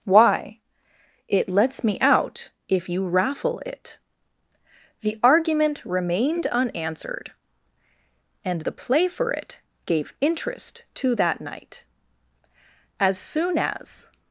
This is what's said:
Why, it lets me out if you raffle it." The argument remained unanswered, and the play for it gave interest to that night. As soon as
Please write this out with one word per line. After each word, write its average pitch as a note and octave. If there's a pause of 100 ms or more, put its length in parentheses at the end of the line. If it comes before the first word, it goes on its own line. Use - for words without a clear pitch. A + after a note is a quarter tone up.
Why, G3+ (680)
it -
lets G#3
me G#3
out - (180)
if F3+
you F#3
raffle F3+
it." - (1040)
The G#3+
argument D4+
remained F#3
unanswered, - (1120)
and F3
the D#3
play E4
for -
it - (240)
gave D#3+
interest - (100)
to B3+
that F3
night. - (1120)
As F#3+
soon E4+
as - (200)